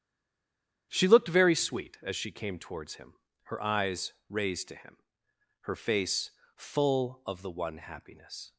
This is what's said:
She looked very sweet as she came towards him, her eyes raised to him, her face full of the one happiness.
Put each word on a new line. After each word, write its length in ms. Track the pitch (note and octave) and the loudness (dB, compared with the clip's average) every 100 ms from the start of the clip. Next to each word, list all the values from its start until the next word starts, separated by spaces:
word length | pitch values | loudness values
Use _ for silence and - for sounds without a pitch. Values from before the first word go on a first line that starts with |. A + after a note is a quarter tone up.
| _ _ _ _ _ _ _ _ _ | _ _ _ _ _ _ _ _ _
She 140 | - F#3 | 0 8
looked 220 | A#3 A#3+ | 8 8
very 260 | F3 F#3 | 6 6
sweet 440 | D#3+ - A2+ D2+ - | 4 0 -4 -6 -10
as 140 | F#2+ F#2+ | -8 -6
she 160 | A2 | -8
came 260 | - G#2 F2+ | -6 -6 -6
towards 380 | - F2 D2+ - | -8 -10 -10 -14
him, 180 | B1+ _ _ _ | -16 _ _ _
her 180 | - A2 | -10 -6
eyes 500 | G#2+ G#2+ G2 F2+ - _ _ | 0 0 0 -2 -8 _ _
raised 400 | G#2 G2+ F2+ - | -2 -2 -4 -8
to 80 | - | -14
him, 200 | - - _ _ _ _ _ _ | -18 -20 _ _ _ _ _ _
her 140 | - F#2 | -8 -4
face 560 | - G#2 F2+ - - _ _ _ | 0 0 0 -4 -6 _ _ _
full 640 | - - C#3+ C3+ B2 B2+ - | -6 0 2 2 -2 -6 -10
of 140 | F2+ | -8
the 140 | F#2+ F2 | -8 -6
one 220 | E2 D#2 | -6 -8
happiness. 720 | - E2 - - - - - | -14 -14 -16 -20 -18 -16 -16